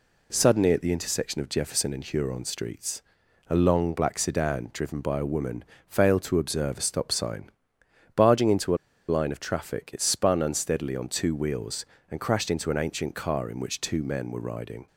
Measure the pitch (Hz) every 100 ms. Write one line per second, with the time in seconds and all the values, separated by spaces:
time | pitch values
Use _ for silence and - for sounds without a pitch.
0 | _ _ _ - 123 110 95 85 85 85
1 | - - - 78 69 - 73 - 71 67
2 | - 76 67 64 62 - 58 - - -
3 | _ _ _ _ _ 85 87 87 85 82
4 | 78 - - 82 76 67 58 - 76 73
5 | 71 71 71 76 65 60 - - _ -
6 | 98 95 - 87 73 78 71 64 - -
7 | - - 58 53 50 _ _ _ _ _
8 | _ - 110 117 117 98 - 87 _ _
9 | - 80 76 71 - 85 - - - -
10 | - - 98 87 78 73 - 80 71 65
11 | 64 - 87 76 76 65 55 - - _
12 | _ 78 - 110 - 80 82 76 80 -
13 | 80 - 82 73 58 62 64 - - 85
14 | 69 69 60 60 58 57 58 55 60